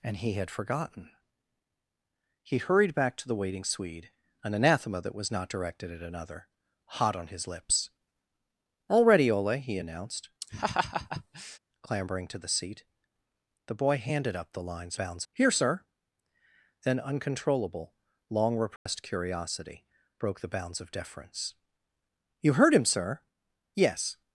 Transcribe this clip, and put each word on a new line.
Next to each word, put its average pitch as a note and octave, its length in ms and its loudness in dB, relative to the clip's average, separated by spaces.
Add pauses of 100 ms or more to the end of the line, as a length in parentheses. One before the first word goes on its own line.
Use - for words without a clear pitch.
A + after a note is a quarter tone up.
And A2 140 -6
he G#2 160 -2
had F#2+ 160 -2
forgotten! - 640 -6 (1300)
He - 140 -2
hurried F#3 380 2
back C3 220 0
to - 100 -12
the A#2+ 80 -2
waiting F#2+ 280 -4
Swede, E2+ 460 -6 (340)
an G#2+ 120 -2
anathema A#2 460 4
that - 140 -6
was G2+ 140 -6
not F#2 200 -4
directed F2+ 420 -6
at E2+ 100 -10
another, E2+ 460 -10 (380)
hot G#2+ 320 0
on E2+ 100 -8
his F#2 220 -10
lips. - 420 -2 (960)
"All A3+ 160 8
ready, F3 240 10
Ole," G#2 280 2
he B2 200 -4
announced, F2 520 -8 (1500)
clambering F#2 480 -4
to - 100 -10
the - 120 -10
seat. - 340 -6 (840)
The A#2 60 -4
boy C#3 220 4
handed C3 400 -2
up E2+ 160 -8
the F#2 100 -6
lines F2 380 -8
bounds. F2+ 380 -6
"Here, B3+ 180 4
sir." C#3+ 340 0 (1000)
Then C3 160 2
uncontrollable, B2+ 960 -2 (380)
long A2 260 4
repressed - 460 -4
curiosity F2 840 -6 (320)
broke G2 240 -2
the F#2 80 -6
bounds F2+ 320 -6
of F#2 100 -14
deference. - 640 -10 (880)
"You D3 140 6
heard C#4+ 180 8
him, A#2+ 140 6
sir?" G2+ 340 -2 (540)
"Yes." - 420 2 (180)